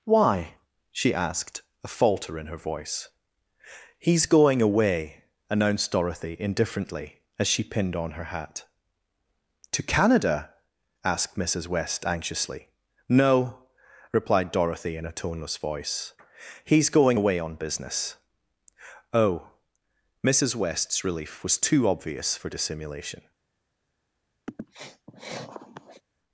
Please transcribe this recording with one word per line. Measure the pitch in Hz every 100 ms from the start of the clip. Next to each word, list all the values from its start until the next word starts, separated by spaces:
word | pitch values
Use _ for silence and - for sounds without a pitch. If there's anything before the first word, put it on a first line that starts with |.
"Why?" | - 220 160 95 80 - _ _ _
she | - 131
asked, | 87 85 - - - _ _
a | -
falter | - 113 95 - 80
in | 78
her | 82
voice. | 80 76 76 - - _ _ _ _ _ - - - _
"He's | - 170
going | - 160 147 131
away," | 107 104 107 85 78 - _ _ _
announced | 107 104 104 -
Dorothy | 95 87 85 82 82
indifferently, | 101 98 110 - 95 82 - _ _ -
as | 104
she | -
pinned | 107 113 95
on | 87 82
her | 78
hat. | 82 85 78 - - _ _ _ _ _ _ _ _ _ _
"To | -
Canada?" | - - 202 247 92 76 - _ _ _ _ _
asked | 92 87 - -
Missus | 85 90 85
West | 87 78 -
anxiously. | 87 87 - 82 - 67 - _ _ _ -
"No," | 127 135 131 123 - _ _ _ - -
replied | 113 - 98 90
Dorothy | 95 85 80 87 80
in |
a | 82
toneless | - 90 82 76 -
voice, | 76 73 - - - _ _ - - -
"he's | - 156 143
going | 156 131
away | 117 101 90
on | 80 78
business." | 78 - 65 - - - _ _ _ _ _ _ - - _
"Oh!" | 117 107 85 - _ _ _ _ _ _ _
Missus | 127 127 135
West's | 117 90 80 - -
relief | 95 82 78 -
was | 92 -
too | - 151 110
obvious | 87 80 67 - -
for | 80
dissimulation. | 78 - 78 76 73 - - _ _ _ _ _ _ _ _ _ _ _ _ - - - - - _ - - - - - - - - - - _ _ _